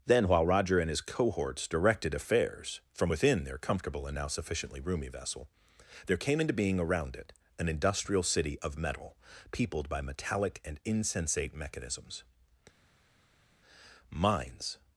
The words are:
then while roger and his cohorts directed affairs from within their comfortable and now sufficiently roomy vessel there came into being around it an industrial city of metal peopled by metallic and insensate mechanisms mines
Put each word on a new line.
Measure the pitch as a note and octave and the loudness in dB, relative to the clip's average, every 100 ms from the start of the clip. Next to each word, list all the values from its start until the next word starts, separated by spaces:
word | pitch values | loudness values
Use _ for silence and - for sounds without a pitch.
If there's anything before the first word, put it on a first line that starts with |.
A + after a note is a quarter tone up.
then | - B2 G2 | 6 4 6
while | E2+ | 6
roger | E2 F#2+ F#2 F2+ | 6 4 4 2
and | D#2+ | 2
his | D2+ | -2
cohorts | - - A#2 E2+ C2+ C2+ - | -4 0 0 2 -4 -4 -2
directed | E2 G2+ G#2+ D#2+ | 4 4 4 -2
affairs | C#2 - A2+ F2 - - - _ | -4 2 2 2 -4 -12 -12 _
from | - F2 | -2 0
within | D#2 C#3 A#2+ | 4 4 4
their | C2+ C2 | -2 -6
comfortable | - G2 - C#2+ C#2 | -2 -2 -2 -6 -6
and | |
now | C#2+ C#2+ | -6 -4
sufficiently | - D#2 - - C2+ | -6 -4 -6 -6 -8
roomy | D#2 F2 B1+ | -4 -2 -4
vessel | B1+ - B1 B1 _ _ _ - - - | -8 -10 -10 -14 _ _ _ -20 -14 0
there | F2+ | 0
came | - D3 | 2 2
into | D#3 | 2
being | A2 G2 F#2+ | 2 2 2
around | E2 F2+ C#2 B1 | 2 0 -2 -10
it | - _ _ - | -16 _ _ -4
an | E2+ | -2
industrial | D2+ F#2+ G#2 - G2 | 2 2 0 0 2
city | F2+ F#2 D2 C#2+ | 2 0 0 -4
of | D2+ D2 | -6 -4
metal | D#2 - - - - - - | -4 -4 -10 -18 -20 -20 -10
peopled | - B2 D2+ D2 | -2 -2 -2 -4
by | C#2+ | -4
metallic | C2+ C2+ - G2+ G2+ - | -6 -8 -2 0 0 -2
and | - D2+ | -12 -8
insensate | - A2 - - D#2+ - C#2+ | -2 0 0 -2 -2 -2 -4
mechanisms | D2 C#2+ - A#1+ B1 A#1+ - - _ _ _ - _ _ _ _ _ _ _ _ _ _ - - - _ | -6 -10 -10 -10 -10 -10 -16 -18 _ _ _ -20 _ _ _ _ _ _ _ _ _ _ -20 -20 -20 _
mines | - G2 F#2 B1 A#1+ - - _ | 2 4 4 -2 -8 -10 -10 _